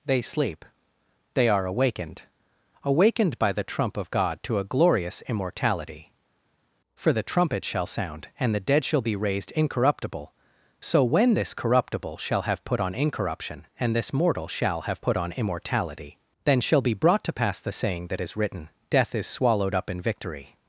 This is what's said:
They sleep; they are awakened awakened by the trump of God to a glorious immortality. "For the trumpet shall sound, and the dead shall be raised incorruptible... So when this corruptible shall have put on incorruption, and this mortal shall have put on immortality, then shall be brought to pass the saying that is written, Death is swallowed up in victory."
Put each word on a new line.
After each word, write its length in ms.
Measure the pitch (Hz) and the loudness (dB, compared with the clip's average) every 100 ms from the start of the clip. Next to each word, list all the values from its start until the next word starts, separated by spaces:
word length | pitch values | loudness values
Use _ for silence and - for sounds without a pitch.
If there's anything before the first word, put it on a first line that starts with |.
They 200 | 143 131 | 0 -2
sleep; 420 | - - 123 - - _ _ _ _ _ _ | 0 -2 -2 -4 -16 _ _ _ _ _ _
they 120 | - 120 | 2 4
are 180 | 101 | 4
awakened 580 | 92 101 131 - 82 85 - _ _ _ _ _ | 0 0 0 0 -8 -10 -20 _ _ _ _ _
awakened 540 | 143 143 214 - 190 117 | 0 4 4 4 0 2
by 140 | 104 | 0
the 120 | 98 | 0
trump 320 | - - 117 | -4 -2 -2
of 140 | - 92 | -2 -4
God 300 | 104 90 80 | 0 0 -2
to 160 | - 107 | -4 -2
a 60 | |
glorious 580 | 98 131 170 117 87 - - | -2 2 4 2 -2 -8 -6
immortality. 840 | 110 92 - 123 92 76 85 - _ _ _ _ _ _ _ _ _ | -4 -4 -2 -2 -2 -6 -14 -18 _ _ _ _ _ _ _ _ _
"For 160 | 165 | 0
the 100 | 113 | 0
trumpet 400 | - - 175 101 | 0 0 2 0
shall 240 | - 98 87 | -2 -2 -2
sound, 400 | - 87 78 - _ | -2 -4 -6 -14 _
and 120 | 123 | 0
the 140 | 104 98 | 0 2
dead 180 | 143 | 2
shall 160 | - 147 | 4 0
be 140 | 113 | 0
raised 380 | 101 104 98 - | 0 0 0 -2
incorruptible... 800 | - 156 127 131 - 95 76 73 _ _ _ _ _ | -2 0 2 2 2 -6 -8 -12 _ _ _ _ _
So 240 | - 151 | 2 4
when 320 | 123 156 247 160 | 4 4 4 4
this 180 | 98 | 0
corruptible 640 | - 117 123 - 101 82 78 | -2 2 2 2 -6 -6 -8
shall 240 | - 104 | -2 -2
have 220 | 101 98 | 0 -4
put 160 | - 120 | -2 -2
on 160 | 95 98 | -2 0
incorruption, 720 | 147 - 90 80 - 76 - - | -2 0 -4 -4 -8 -12 -16 -4
and 160 | 120 113 | 0 0
this 160 | - | 0
mortal 360 | 135 175 101 80 | 0 0 0 -6
shall 340 | - 107 85 | -2 -2 0
have 220 | 90 95 | -4 -2
put 160 | - 101 | 0 0
on 160 | 87 | -2
immortality, 840 | - 107 87 - 120 85 73 73 - _ _ | -2 -2 -4 -2 -2 -2 -6 -14 -16 _ _
then 160 | - 131 | 2 2
shall 200 | - 147 | 4 2
be 140 | 123 | 2
brought 300 | 104 160 202 | 2 2 2
to 80 | - | -2
pass 260 | - 110 - | -2 -2 -2
the 140 | - | -6
saying 340 | - 110 87 87 | -2 -2 -2 -4
that 140 | 95 | -4
is 160 | 110 107 | -4 -2
written, 320 | 107 92 78 _ _ | -4 -4 -12 _ _
Death 240 | 135 120 | 2 2
is 140 | 110 101 | -2 -4
swallowed 480 | - 123 107 98 | 0 2 2 2
up 160 | 92 - | -2 -2
in 100 | 90 | -4
victory." 540 | 98 - 92 73 67 _ | -4 -4 -8 -10 -14 _